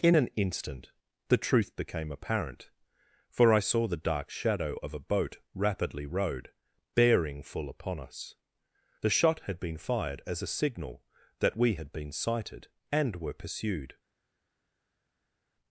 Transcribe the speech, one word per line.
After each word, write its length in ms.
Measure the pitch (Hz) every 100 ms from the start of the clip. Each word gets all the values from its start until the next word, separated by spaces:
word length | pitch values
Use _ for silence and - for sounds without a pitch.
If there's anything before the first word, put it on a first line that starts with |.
In 140 | 170
an 160 | 170 123 -
instant 540 | 98 - - 65 - _ _ _ _
the 100 | 123
truth 380 | - 123 107
became 340 | - 82 85 78
apparent, 640 | 76 - 110 73 64 - _ _ _ _ _ _
for 240 | - 117
I 60 | 110
saw 260 | - 117
the 200 | 113 82
dark 240 | 85 76 71
shadow 480 | - 113 101 78 -
of 120 | 76
a 120 | 76
boat 340 | - 101 80 - _
rapidly 520 | 92 101 98 82 71
rowed, 460 | 73 90 92 65 - _ _ _ _
bearing 480 | - 120 107 78 71
full 260 | - 82 71
upon 300 | - 95 82
us. 360 | 65 - - _ _ _ _ _ _ _
The 80 | 110
shot 320 | - 160 160
had 180 | - 87
been 180 | 85 80
fired 440 | - 120 76 69
as 160 | - 90
a 120 | 98
signal 500 | - 147 113 69 60 _ _ _ _
that 160 | 98 104
we 180 | 120
had 200 | 80 76
been 200 | 82 73
sighted, 540 | - - 117 - - - _ _
and 260 | 151 135 90
were 160 | 80
pursued. 640 | - 80 - 110 87 65 - _ _ _ _ _ _ _ _ _ _ _ _ _ _ _ _ _